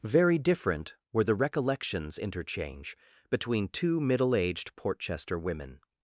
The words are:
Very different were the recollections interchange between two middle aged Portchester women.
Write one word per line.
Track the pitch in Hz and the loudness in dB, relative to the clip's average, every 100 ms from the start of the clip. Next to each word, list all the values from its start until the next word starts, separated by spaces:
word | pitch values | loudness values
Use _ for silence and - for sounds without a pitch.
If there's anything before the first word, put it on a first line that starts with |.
Very | 110 147 175 170 | 4 4 6 4
different | 139 175 - 76 78 - _ | 2 2 0 -2 -6 -14 _
were | 113 | 2
the | 104 | 4
recollections | 104 143 156 127 135 - 92 76 - | 2 2 0 -2 -2 -4 -4 -6 -6
interchange | 101 90 80 - 76 69 71 - _ _ _ | -6 -6 -6 -6 -8 -8 -14 -18 _ _ _
between | 123 120 113 98 | -4 0 0 0
two | - 175 165 | 0 0 2
middle | 139 127 127 | 2 2 4
aged | 117 90 85 - | 4 2 -2 -8
Portchester | - 104 - - 80 - 87 | -6 -4 -4 -4 -6 -4 -4
women. | 85 80 67 65 _ _ | -2 -4 -8 -16 _ _